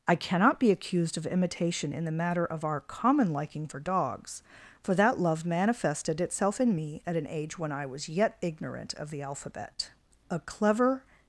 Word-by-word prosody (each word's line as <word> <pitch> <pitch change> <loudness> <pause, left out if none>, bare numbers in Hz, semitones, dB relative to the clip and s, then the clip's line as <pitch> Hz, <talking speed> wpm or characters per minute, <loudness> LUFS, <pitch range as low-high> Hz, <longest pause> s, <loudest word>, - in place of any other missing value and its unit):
I 175 - +7
cannot 195 - +4
be 235 -6 +7
accused 170 -2 0
of 165 - -5
imitation 175 -2 0
in 160 +5 -4
the 160 - -3
matter 170 +1 0
of 160 -1 -4
our 155 -2 -1
common 235 - +3
liking 150 +1 -5
for 135 -3 -10
dogs, 180 +5 -2 0.4
for 190 - 0
that 220 +7 +5
love 165 -1 +1
manifested 170 -3 0
itself 195 +6 0
in 235 -7 +4
me 155 -1 -6
at 175 -1 -2
an 155 -4 -1
age 155 +3 -6
when 155 -3 -4
I 140 0 -4
was 140 +5 -8
yet 220 +7 +1
ignorant 170 -3 -6
of 150 - -10
the 145 -2 -8
alphabet. 140 0 -7 0.4
A 175 - -1
clever 250 +9 +2
170 Hz, 185 wpm, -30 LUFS, 155-195 Hz, 0.4 s, I